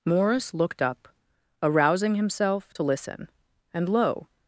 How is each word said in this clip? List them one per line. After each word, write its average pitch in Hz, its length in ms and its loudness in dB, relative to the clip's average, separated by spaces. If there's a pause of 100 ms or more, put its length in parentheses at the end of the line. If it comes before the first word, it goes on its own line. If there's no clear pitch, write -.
Morris 196 480 0
looked 170 300 -2
up 127 260 -4 (560)
arousing 160 520 2
himself 202 580 -2
to - 140 -4
listen, - 440 -4 (460)
and 170 140 -2
lo! 202 400 0 (200)